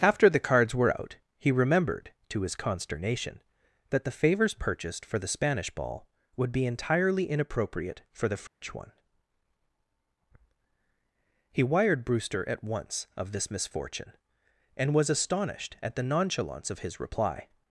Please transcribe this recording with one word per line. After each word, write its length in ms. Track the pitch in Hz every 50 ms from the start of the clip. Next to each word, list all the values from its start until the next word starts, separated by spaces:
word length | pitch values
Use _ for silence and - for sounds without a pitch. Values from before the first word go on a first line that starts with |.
After 300 | 185 196 - - - 196
the 80 | 156 135
cards 340 | - - 131 123 117 113 -
were 260 | 123 120 107 - -
out 180 | - - - _ _ _ _
he 140 | _ - 143
remembered, 600 | 127 127 127 131 160 185 175 123 67 50 - - _ _ _ _
to 120 | - 107
his 140 | 95 87 -
consternation, 880 | - - 117 98 85 - - - 73 87 110 123 - - - - - _ _ _ _ _ _ _ _ _ _
that 120 | - 135 -
the 140 | 143 -
favors 360 | - - 156 185 202 220 208 -
purchased 500 | - - 113 90 - - 85 82 - -
for 140 | - - 104
the 80 | 95
Spanish 420 | 92 - - 147 147 143 101 - -
ball 380 | - - 67 62 60 - - _ _ _ _ _ _
would 160 | - 127 123
be 140 | 120 131 131
entirely 640 | 123 120 - - - 160 175 185 190 190 190 185 135
inappropriate 720 | 147 147 147 _ - 120 104 - - 87 80 90 - - - _
for 160 | _ - -
the 100 | 104 101
French 360 | - - - _ _ - - -
one. 200 | 57 50 - _ _ _ _ _ _ _ _ _ _ _ _ _ _ _ _ _ _ _ _ _ _ _ _ _ _ _ _ _ - _ _ _ _ _ _ _ _ _ _ _ _ _ _ _ _ _ _ _ _ _ _
He 120 | _ - 131
wired 420 | 123 151 180 220 214 165 131 117
Brewster 420 | - 123 113 - - - 95 - -
at 140 | - - -
once 440 | 107 110 98 - - - - - _ _
of 160 | - 95 95
this 200 | 104 98 - -
misfortune, 640 | 107 92 - - - 78 67 - - - - - - _ _ _ _ _ _ _ _ _ _ _ _
and 200 | - 131 143 147
was 140 | 151 151 151
astonished 680 | 151 - - - 175 196 208 127 - - - - - - -
at 120 | 113 -
the 80 | - 127
nonchalance 680 | 127 143 165 190 190 - - 101 73 65 71 - -
of 80 | 101 -
his 200 | - 90 - -
reply. 500 | 67 - - - 110 95 69 - - _ _ _ _ _